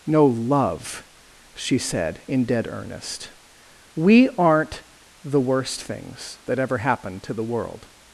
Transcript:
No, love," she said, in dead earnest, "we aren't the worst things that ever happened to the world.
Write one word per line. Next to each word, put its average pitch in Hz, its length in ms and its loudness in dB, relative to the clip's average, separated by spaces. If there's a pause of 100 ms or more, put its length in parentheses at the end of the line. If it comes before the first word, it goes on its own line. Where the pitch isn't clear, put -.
No, 151 200 6
love," 117 760 0 (500)
she - 240 -2
said, 92 500 -4
in 131 180 0
dead 113 220 -2
earnest, - 680 -12 (640)
"we 220 420 8
aren't 156 460 2 (400)
the 139 180 0
worst 131 400 -2
things - 640 -12
that 123 140 -2
ever 127 180 -2
happened 104 460 -2
to 127 100 -8
the 113 100 -4
world. 107 440 -6 (260)